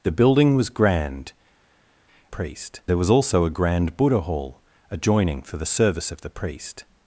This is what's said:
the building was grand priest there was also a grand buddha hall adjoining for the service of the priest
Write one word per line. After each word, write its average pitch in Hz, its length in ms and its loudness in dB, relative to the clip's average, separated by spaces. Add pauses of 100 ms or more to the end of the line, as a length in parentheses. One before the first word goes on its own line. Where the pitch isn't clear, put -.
the 95 80 -2
building 135 440 4
was 123 140 0
grand 76 640 -2 (920)
priest - 640 -12
there 90 80 2
was 90 140 2
also 120 340 2
a 82 60 0
grand 87 460 0
buddha 135 240 2
hall 73 400 -8 (280)
adjoining 90 520 0
for - 160 -12
the 78 80 -6
service 92 460 0
of 82 100 -14
the 76 80 -14
priest - 560 -12 (220)